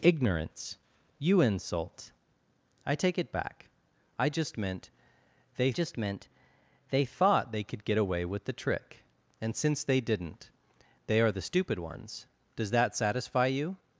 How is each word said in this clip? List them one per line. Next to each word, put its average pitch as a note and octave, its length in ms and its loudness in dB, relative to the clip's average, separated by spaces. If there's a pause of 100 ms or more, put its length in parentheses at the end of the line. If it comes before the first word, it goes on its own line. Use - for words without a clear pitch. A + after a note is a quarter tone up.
"Ignorance! B2 760 2 (420)
You F3+ 220 4
insult" F#2 720 0 (760)
"I C#3 80 0
take F3+ 240 0
it - 140 -4
back. - 360 -6 (500)
I C3+ 100 2
just D#3 280 -2
meant G2 340 -4 (680)
they B2+ 140 2
just E3 260 -2
meant G2+ 320 -4 (640)
they C3+ 140 2
thought C#3+ 480 2
they G#2+ 120 -2
could G#2+ 220 -8
get G#2+ 120 2
away F2+ 280 2
with F#2+ 200 -4
the B2 80 -4
trick, - 520 -4 (360)
and A2+ 140 -4
since D3+ 280 0
they C3 180 2
didn't F#2 480 -4 (580)
they A2 140 4
are A2+ 100 4
the F#2+ 100 -4
stupid B2 380 -2
ones. E2 460 -12 (300)
Does G#2 160 -4
that A#2+ 240 2
satisfy A#2+ 520 0
you?" D3 300 -4 (220)